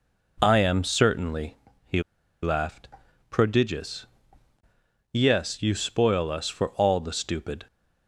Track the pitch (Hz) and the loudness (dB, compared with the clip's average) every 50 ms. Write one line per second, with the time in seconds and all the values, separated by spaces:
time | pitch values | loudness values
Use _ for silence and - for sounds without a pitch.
0 | _ _ _ _ _ _ _ - - 104 110 110 98 92 92 95 95 - - - | _ _ _ _ _ _ _ 0 2 4 4 4 4 2 2 0 -2 -2 2 2
1 | 123 113 - - 90 82 80 78 76 80 - _ _ - _ _ _ _ - 87 | 4 2 2 0 -6 -6 -6 -6 -8 -8 -12 _ _ -20 _ _ _ _ -2 -2
2 | 85 _ _ _ _ _ _ _ - 85 80 76 78 85 - - - - - - | -2 _ _ _ _ _ _ _ -4 -2 -2 -2 -2 -6 -8 -16 -20 -20 -20 -20
3 | _ _ _ _ _ _ - - 113 107 107 123 123 104 82 73 - - - - | _ _ _ _ _ _ 0 0 0 2 2 0 0 0 -4 -10 -10 -12 -14 -16
4 | - _ _ _ _ _ _ _ _ _ _ _ _ _ _ _ _ _ _ _ | -16 _ _ _ _ _ _ _ _ _ _ _ _ _ _ _ _ _ _ _
5 | _ _ - 120 127 131 120 92 82 - - - 107 107 101 - - - _ - | _ _ -2 2 2 4 2 2 0 -6 -8 -2 -2 -2 0 -2 -4 -4 _ 2
6 | 117 113 101 90 82 78 78 80 - - - - 98 - - - 101 98 95 90 | 2 4 4 2 0 -2 -4 -6 -8 -10 -4 -4 -4 -4 0 2 2 2 2 0
7 | 80 - - - - - 87 78 - - 71 - - _ _ _ _ _ _ _ | -2 -6 -8 -8 -6 -6 -6 -6 -6 -8 -12 -12 -14 _ _ _ _ _ _ _
8 | _ | _